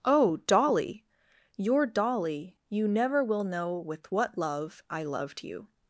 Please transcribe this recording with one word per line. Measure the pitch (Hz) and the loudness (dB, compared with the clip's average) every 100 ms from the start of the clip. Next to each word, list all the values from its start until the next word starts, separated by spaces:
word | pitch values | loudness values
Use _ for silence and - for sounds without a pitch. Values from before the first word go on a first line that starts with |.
"Oh, | - 294 220 156 - | 4 4 4 2 2
Dolly, | 202 294 190 - - _ _ _ _ _ - | 4 4 0 -2 -10 _ _ _ _ _ -6
your | 196 277 | 0 2
Dolly, | 277 208 220 247 165 147 180 _ _ | 2 0 0 0 -2 -4 -10 _ _
you | 208 214 | -2 2
never | 208 254 285 | 2 2 0
will | 240 208 | 2 0
know | 196 175 175 175 | 0 -2 -2 -4
with | 160 156 - | -6 -10 -4
what | 190 240 - | -2 -2 -2
love | 160 147 156 - _ | -4 -4 -6 -12 _
I | 165 | -8
loved | 151 139 143 - | -4 -4 -6 -8
you." | 156 90 208 _ | -12 -12 -14 _